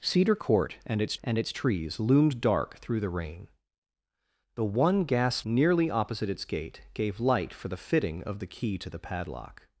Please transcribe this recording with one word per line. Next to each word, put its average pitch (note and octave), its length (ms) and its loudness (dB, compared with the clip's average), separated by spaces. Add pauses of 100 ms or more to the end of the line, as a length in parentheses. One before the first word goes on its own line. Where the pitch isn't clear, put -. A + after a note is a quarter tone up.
Cedar F#3+ 320 4
Court G2+ 500 2
and A2 140 -2
its G#2 240 0
and A#2 140 -2
its A2 160 -2
trees F2 480 -2
loomed C3 440 4
dark F#2+ 360 0
through A2+ 220 -4
the G2 100 -2
rain. E2+ 380 -6 (1080)
The A2+ 100 0
one D#3+ 380 2
gas B2 420 0
nearly D#3+ 440 4
opposite G#2+ 400 -2
its G2 140 -4
gate - 380 -6 (120)
gave G#2 260 -2
light A#2 340 2
for - 140 -10
the F2+ 100 -4
fitting F2+ 460 0
of G2+ 160 -6
the G2 80 -6
key G2+ 320 -4
to - 100 -10
the D#2+ 100 -10
padlock. C#2+ 680 -8 (140)